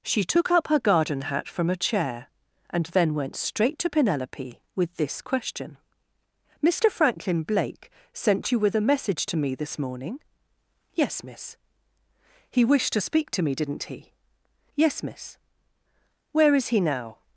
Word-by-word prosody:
She 210 - +1
took 340 - +2
up 350 -2 +4
her 305 -1 +4
garden 160 - +2
hat 140 0 -3
from 170 -1 -2
a 185 - +1
chair, 170 - -1 0.4
and 170 -2 -1
then 170 -2 +2
went 140 -3 -4
straight 250 +8 0
to 345 - +1
Penelope 140 - -1
with 175 -2 -1
this 150 -4 -2
question: 260 -1 -4 0.9
"Mister 350 +8 +4
Franklin 215 - +1
Blake 205 +4 -2 0.2
sent 205 +1 +1
you 245 - +3
with 210 0 +2
a 215 0 +2
message 230 - +1
to 180 -5 -2
me 140 -3 -1
this 150 +2 -6
morning?" 140 - -6 0.7
"Yes, - - 0
miss." - - -12 0.9
"He 245 -2 +4
wished 275 +1 +3
to 215 - +2
speak 315 +9 0
to 180 - 0
me, 140 -3 0
didn't 145 0 -4
he?" - - -13 0.6
"Yes, 305 0 +2
miss." - - -10 0.9
"Where 310 -2 +6
is 275 -3 +3
he 230 -3 +3
now?" 130 - -2
195 Hz, 160 wpm, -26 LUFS, -, 0.9 s, Where